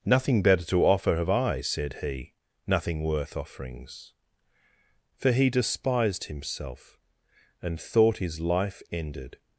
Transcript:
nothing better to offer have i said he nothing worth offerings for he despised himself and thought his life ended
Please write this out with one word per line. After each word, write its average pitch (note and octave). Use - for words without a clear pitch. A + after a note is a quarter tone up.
nothing A#2
better F2+
to F2+
offer F#2
have E2+
i G2+
said D2
he C2+
nothing E2+
worth D2+
offerings B1+
for -
he C3
despised B2
himself C#2+
and E2+
thought -
his E2
life F2+
ended D2